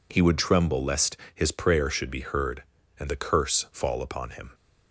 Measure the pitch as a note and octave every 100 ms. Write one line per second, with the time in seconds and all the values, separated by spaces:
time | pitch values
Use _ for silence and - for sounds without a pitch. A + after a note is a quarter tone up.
0 | _ - E2+ D#2+ - F#2 E2+ C2 C2+ C#2
1 | - - - - D#2+ - F2+ D#2+ C#2 -
2 | B1+ C2 - C#2+ C2+ A#1 - _ _ _
3 | C#2+ C#2+ - E2 C2 - - - C#2 B1
4 | C2 B1+ B1 - B1 _ _ _ _